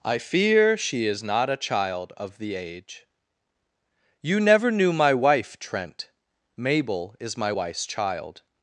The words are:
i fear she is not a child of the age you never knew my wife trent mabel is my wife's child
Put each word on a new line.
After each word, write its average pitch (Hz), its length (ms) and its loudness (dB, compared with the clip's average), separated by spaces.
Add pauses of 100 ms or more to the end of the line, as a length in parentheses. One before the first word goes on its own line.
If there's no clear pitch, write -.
i 120 140 -2
fear 214 600 2
she 120 280 -2
is 104 160 -2
not 110 280 0
a 135 80 -2
child 95 600 -4
of 101 200 -10
the 107 180 -8
age 90 500 -12 (1160)
you 180 180 0
never 214 320 6
knew 190 220 2
my 147 200 4
wife 131 460 2
trent - 500 -8 (480)
mabel 113 640 -2
is 117 180 -8
my 107 140 -2
wife's 90 360 -4
child 87 580 -6 (200)